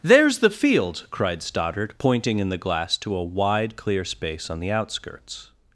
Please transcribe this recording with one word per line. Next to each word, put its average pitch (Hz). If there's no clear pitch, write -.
"There's 269
the 220
field!" 160
cried 87
Stoddard, 98
pointing 120
in 95
the 92
glass 85
to 107
a 90
wide 101
clear 98
space 80
on 82
the 90
outskirts. -